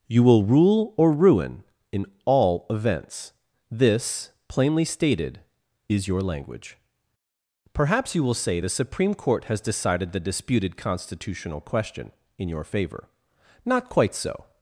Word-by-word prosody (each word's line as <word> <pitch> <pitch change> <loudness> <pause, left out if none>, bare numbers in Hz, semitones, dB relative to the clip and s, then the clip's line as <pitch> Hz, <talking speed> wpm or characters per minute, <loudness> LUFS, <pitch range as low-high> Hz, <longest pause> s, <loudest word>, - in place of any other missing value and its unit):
You 120 -1 +5
will 120 -4 +8
rule 190 - +5
or 160 0 +6
ruin 145 - +4 0.3
in 100 -1 -4 0.2
all 125 -10 +3
events. 110 -1 -4 0.4
This, 115 -1 +1 0.2
plainly 155 +5 +2
stated, 150 -6 -1 0.5
is 100 -1 -1
your 95 0 -1
language. 70 -10 -8 1.0
Perhaps 170 - +1
you 165 -4 +1
will 120 -2 +1
say 115 -7 -1
the 90 +1 -3
Supreme 190 - -1
Court - - -1
has 110 -3 -3
decided 95 -4 -2
the 95 - -4
disputed 95 +2 -2
constitutional 75 -3 -7
question - - -5 0.3
in 95 -3 -6
your 75 -2 -7
favor. - - -6 0.6
Not 250 0 0
quite - - +2
so. - - -6
115 Hz, 135 wpm, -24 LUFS, 95-150 Hz, 1.0 s, will